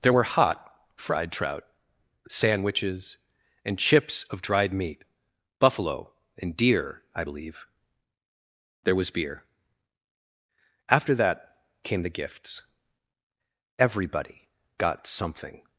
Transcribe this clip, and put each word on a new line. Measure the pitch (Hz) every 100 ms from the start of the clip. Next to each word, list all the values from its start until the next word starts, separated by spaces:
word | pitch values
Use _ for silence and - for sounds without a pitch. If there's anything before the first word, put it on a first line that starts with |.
There | 127
were | 123
hot | 113 - 101 78 - _ _
fried | - - 78 85
trout, | - 73 71 _ _ _ _ _ _ -
sandwiches, | - 113 104 101 - 98 92 95 - _ _ _ _
and | - 98
chips | - 147 - - -
of | 95
dried | - 98 101
meat | 95 87 76 _ _ _ _ _ _
buffalo | 131 - 85 67 - _ _ -
and | 90
deer, | 85 120 101 69 - _
I | -
believe. | 76 71 80 - - _ _ _ _ _ _ _ _ _ _ _
There | -
was | 92 90
beer. | 87 73 71 _ _ _ _ _ _ _ _ _ _ _ _ _ _ -
After | 139 -
that | 127 98 85 - _ _ _
came | - 98
the | 85
gifts. | - 71 - - - _ _ _ _ _ _ _ _ _ _ _ -
Everybody | 127 107 90 78 - - _ _ _ -
got | 87 - -
something. | - 85 78 69 - _